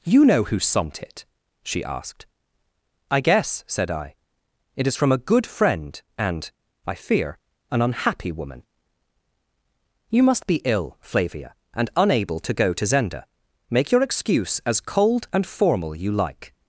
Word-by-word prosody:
"You 265 - +7
know 255 - +6
who 105 - -2
sent 90 -3 0
it?" - - -15 0.4
she - - -3
asked. - - -9 0.8
"I - - +3
guess," - - +3
said 90 -2 -2
I. 75 -4 -7 0.6
"It 135 - -1
is 135 - +1
from 145 -2 +3
a 130 - +4
good 225 - +2
friend 80 - -1 0.2
and 85 -6 -3 0.4
I - - -4
fear, - - -1 0.3
an 120 - +1
unhappy 120 -6 -1
woman. 70 -6 -11 1.5
You 240 +3 +5
must 260 -4 +3
be 175 -5 +1
ill, 100 - -1
Flavia, 75 -7 -4 0.2
and 120 0 -1
unable 115 - +2
to - - -4
go 90 - +2
to 100 - -3
Zenda. 120 -6 0 0.4
Make 125 +3 +1
your 245 +1 +6
excuse 270 - 0
as - - +1
cold 225 +4 +1
and 190 0 +1
formal 125 - 0
you 95 +6 -4
like." 100 -8 -4
115 Hz, 155 wpm, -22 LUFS, -, 1.5 s, You